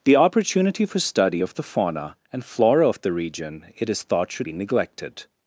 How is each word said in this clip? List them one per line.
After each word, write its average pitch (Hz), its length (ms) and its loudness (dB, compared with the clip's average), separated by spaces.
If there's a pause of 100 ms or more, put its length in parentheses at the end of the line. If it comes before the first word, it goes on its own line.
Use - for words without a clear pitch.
The 139 120 6
opportunity 190 720 2
for - 100 -6
study 92 460 0
of 92 140 -4
the - 80 -6
fauna 80 520 -4 (160)
and 127 140 -8
flora 131 420 4
of 110 140 -2
the 95 100 -2
region 80 540 -6 (100)
it 110 140 -4
is 104 140 -4
thought 90 280 0
should - 160 -8
be 80 120 -6
neglected. 98 720 -4 (200)